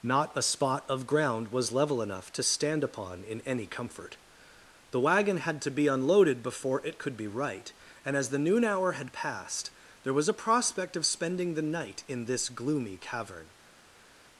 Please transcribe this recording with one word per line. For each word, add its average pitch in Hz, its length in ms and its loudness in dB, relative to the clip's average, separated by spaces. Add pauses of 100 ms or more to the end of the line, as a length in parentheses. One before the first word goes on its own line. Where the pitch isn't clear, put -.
Not 139 320 2
a 135 60 0
spot 139 480 0
of 131 160 -2
ground 120 440 2
was 117 220 0
level 135 300 2
enough 98 320 -6
to - 80 -4
stand 147 420 0
upon 92 400 -8
in 110 180 -8
any 120 260 -4
comfort. - 500 -10 (720)
The 127 100 0
wagon 185 380 4
had 156 240 -2
to 139 100 -2
be 147 160 4
unloaded 139 540 6
before 131 440 -2
it 160 120 -6
could 135 180 -6
be 107 120 -6
right, 120 440 -6 (320)
and 139 140 -2
as 131 120 0
the 139 100 0
noon 196 260 4
hour 185 280 2
had 135 200 -8
passed - 560 -6 (340)
there 135 100 0
was 151 140 4
a 208 60 2
prospect 226 600 0
of 160 100 -2
spending 180 480 -2
the 156 80 -2
night 151 460 -4
in 123 180 -4
this 120 240 -2
gloomy 120 480 -2
cavern. 92 540 -10 (880)